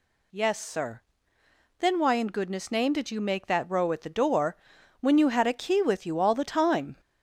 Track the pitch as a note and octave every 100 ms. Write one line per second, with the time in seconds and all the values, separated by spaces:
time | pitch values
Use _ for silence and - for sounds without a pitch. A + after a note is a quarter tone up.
0 | _ _ _ F#3+ A3 G#3 - E3 B2+ A#2
1 | _ _ _ _ _ _ _ _ F4 F#4
2 | D4 A#3+ A3 G3+ F#3 F#3+ - A3+ C4 D4
3 | - G#3+ G3+ F#3+ - F3 E3+ F#3 F3 D#3
4 | D#3 D#3+ D4 G3 D3 - _ - _ _
5 | B3+ D4 D4+ A#3+ A#3 A#3+ - G4 F4 F#3+
6 | F3 D#3+ G3 A3+ C#4+ D#4 E4 C4 C#3+ C#3
7 | _ _